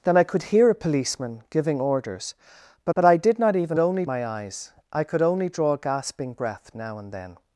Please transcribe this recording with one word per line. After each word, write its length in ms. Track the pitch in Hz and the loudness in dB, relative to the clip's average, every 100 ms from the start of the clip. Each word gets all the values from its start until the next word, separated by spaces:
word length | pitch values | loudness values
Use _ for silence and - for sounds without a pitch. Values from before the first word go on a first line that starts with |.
Then 140 | - 180 | 4 4
I 60 | |
could 200 | 175 180 | 4 0
hear 260 | - 208 240 | 2 4 4
a 60 | |
policeman 680 | 208 170 143 127 - 123 113 _ | 4 0 -2 -2 -6 -10 -10 _
giving 300 | 156 156 143 | -2 -2 -2
orders, 540 | 139 135 113 92 - - _ - - _ | 0 -2 -4 -10 -12 -16 _ -20 -20 _
but 100 | - | -4
but 100 | 180 | 4
I 120 | 175 175 | 6 6
did 220 | 214 226 | 4 4
not 180 | 220 185 | 2 2
even 240 | 165 165 | 0 0
only 260 | 170 190 | 0 0
my 220 | 175 127 117 | -4 -4 -6
eyes; 460 | 107 101 - - _ _ | -8 -10 -12 -18 _ _
I 120 | 151 | -6
could 180 | 156 165 | -4 0
only 260 | 165 185 180 | 2 0 -4
draw 260 | 175 151 | 0 0
a 40 | 143 | 0
gasping 560 | 139 139 135 - 131 | -2 -4 -6 -10 -10
breath 380 | 117 117 98 - | -6 -6 -6 -16
now 240 | 113 113 107 | -12 -10 -10
and 140 | 101 | -12
then. 240 | 98 92 87 _ | -12 -12 -18 _